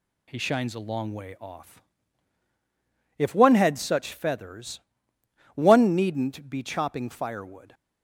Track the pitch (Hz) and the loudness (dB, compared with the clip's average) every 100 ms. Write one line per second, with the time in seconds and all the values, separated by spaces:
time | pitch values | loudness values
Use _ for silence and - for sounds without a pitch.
0 | _ _ _ 120 - 135 123 110 107 113 | _ _ _ -10 -4 -4 -4 -8 -8 -8
1 | 110 104 95 95 98 87 - - _ _ | -6 -10 -14 -16 -18 -18 -20 -20 _ _
2 | _ _ _ _ _ _ _ _ _ _ | _ _ _ _ _ _ _ _ _ _
3 | _ - 147 180 262 226 175 139 - 147 | _ -4 -2 4 6 8 4 0 -4 -4
4 | - - 160 123 92 95 123 - _ _ | -4 -8 -8 -8 -12 -16 -16 -18 _ _
5 | _ _ _ _ _ - 160 233 226 170 | _ _ _ _ _ 2 6 8 6 2
6 | 190 147 131 135 139 135 127 - 147 135 | 0 0 -4 -4 -10 -10 -6 -4 -4 -6
7 | 120 - 120 110 95 95 98 _ _ _ | -10 -8 -8 -8 -12 -18 -20 _ _ _